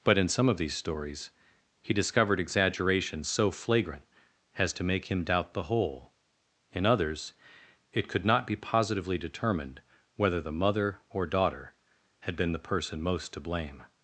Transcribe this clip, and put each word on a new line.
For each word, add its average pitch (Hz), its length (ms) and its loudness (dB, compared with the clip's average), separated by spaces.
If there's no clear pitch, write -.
But 107 140 6
in 95 100 4
some 127 220 4
of 120 80 2
these 76 180 -2
stories 73 540 -6
he - 100 -6
discovered 101 480 4
exaggeration 92 840 0
so 101 280 0
flagrant 90 520 -2
as 92 160 2
to 92 100 -4
make 92 220 0
him 92 180 -2
doubt 87 300 0
the 95 100 -4
whole; 78 480 -4
in 92 140 -2
others, 82 480 0
it 107 160 -2
could 87 160 -2
not 113 220 2
be 107 100 -2
positively 101 600 -2
determined 80 640 -4
whether 90 240 2
the 76 120 -6
mother 101 480 0
or 92 160 -2
daughter 90 480 0
had 85 160 -6
been 85 180 0
the 78 60 -4
person 82 420 -4
most 87 320 -2
to - 80 -8
blame. 76 420 -6